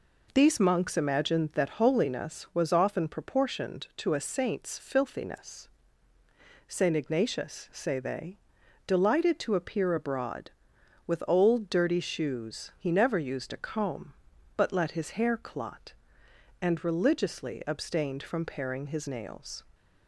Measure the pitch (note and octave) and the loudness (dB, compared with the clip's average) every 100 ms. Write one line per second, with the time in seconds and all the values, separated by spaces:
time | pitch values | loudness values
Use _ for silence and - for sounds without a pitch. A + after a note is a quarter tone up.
0 | _ _ _ - D4 - F#3 F3 - - | _ _ _ 6 6 6 4 4 2 0
1 | C#3+ C#3 D3+ E3 D#3 - C#3 - A#3 C4 | 2 2 2 2 2 0 0 4 4 4
2 | C#3+ B2+ D#3 - - E3+ E3 E3+ G3+ - | 2 0 -8 -10 -4 -2 4 4 4 2
3 | D#3+ - - C4 C4+ - A#2+ - - - | -2 -4 -2 0 0 -2 -6 -8 -14 -6
4 | G3 D3 - - B3+ D#3+ - - - C4 | -2 -2 -2 -2 -2 -4 -8 -14 -2 -2
5 | C#4 - G#2 - - - - _ _ _ | 0 -6 -8 -10 -12 -18 -20 _ _ _
6 | _ _ _ _ - - _ - F3+ D#3 | _ _ _ _ -20 -20 _ 0 2 2
7 | C3+ D#3 A3+ - D3 - - - - C3 | 0 0 0 -2 -6 -10 -18 -8 -4 -4
8 | C3 A#2+ E3 G3+ _ _ _ _ - F#3 | -4 -6 -8 -14 _ _ _ _ 0 2
9 | G3 D4 F4 D4+ - F#3+ - G#3 F3+ E3 | 4 4 2 0 0 -2 0 -2 0 0
10 | D3 C3+ B2 - - _ _ _ _ _ | -2 -4 -4 -8 -12 _ _ _ _ _
11 | - E3+ - F3+ G#3 A#3+ G3+ F3+ F3 F3 | -4 -4 2 6 6 4 0 0 2 0
12 | - - D3+ B2 A2+ - - _ F3+ F3 | -2 -4 -2 -2 -6 -12 -16 _ 0 4
13 | B3+ G3+ C3+ C3 - - - A3 G3+ C#3 | 4 2 -2 -4 -6 -10 -6 -2 -2 -4
14 | D3+ - - - - - G3 F#3 E3 E3 | -12 -20 -20 -20 -12 -2 0 2 0 -2
15 | D#3 - A#3 A#3 - C#3+ A2+ - - - | -6 -2 0 -2 -6 -8 -8 -10 -20 -20
16 | _ - - - - - F3+ E3 E3+ E3 | _ -20 -20 -20 -20 -4 -2 0 0 2
17 | A#3 D#4+ F3+ - B2+ - - D3+ - E3 | 2 2 -2 -4 -8 -6 -6 -6 -2 -2
18 | C#3+ C3+ - E3 E3 - C3 C3 C#3+ D3+ | -2 -6 -6 -4 -4 -4 -4 -4 -4 -6
19 | D3 B2 G2 G1+ - - - - _ _ | -6 -8 -8 -12 -14 -16 -18 -20 _ _